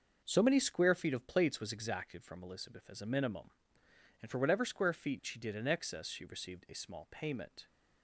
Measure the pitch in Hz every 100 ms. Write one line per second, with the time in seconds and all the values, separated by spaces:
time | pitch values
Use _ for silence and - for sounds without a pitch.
0 | _ _ - - 240 277 - - 175 175
1 | 165 131 - 180 160 - 107 107 110 92
2 | - 87 - 90 90 95 - - - 95
3 | 104 135 131 90 - _ _ _ _ _
4 | _ _ 117 127 139 202 247 - 185 165
5 | 151 117 - 117 113 104 123 170 - 80
6 | 82 - - - - 90 - - - 82
7 | 78 - 156 127 80 - - _ _ _